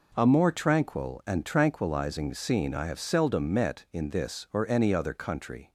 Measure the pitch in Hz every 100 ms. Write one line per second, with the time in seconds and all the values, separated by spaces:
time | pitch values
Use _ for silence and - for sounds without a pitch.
0 | _ - 120 143 175 - 156 156 147 -
1 | 65 64 - 90 - 156 151 - 87 73
2 | 71 80 73 - - 117 71 71 82 78
3 | - 170 156 95 73 107 92 - - 87
4 | 76 90 65 - - 104 110 120 110 90
5 | 76 - - 76 - 62 -